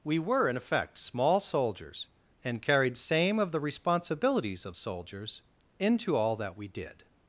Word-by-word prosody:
We 155 +1 +1
were 250 +11 +3
in - - -2
effect - - -2
small 195 - +2
soldiers 130 - -3 0.4
and 120 -3 -4
carried 130 -1 +4
same 165 - +3
of 205 -5 +1
the 160 - 0
responsibilities 165 - 0
of 95 -3 -8
soldiers 100 +5 -7 0.4
into 220 0 +2
all 110 +1 +2
that 105 -3 -6
we 105 -1 -11
did. 95 - -12
150 Hz, 155 wpm, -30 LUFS, -, 0.4 s, carried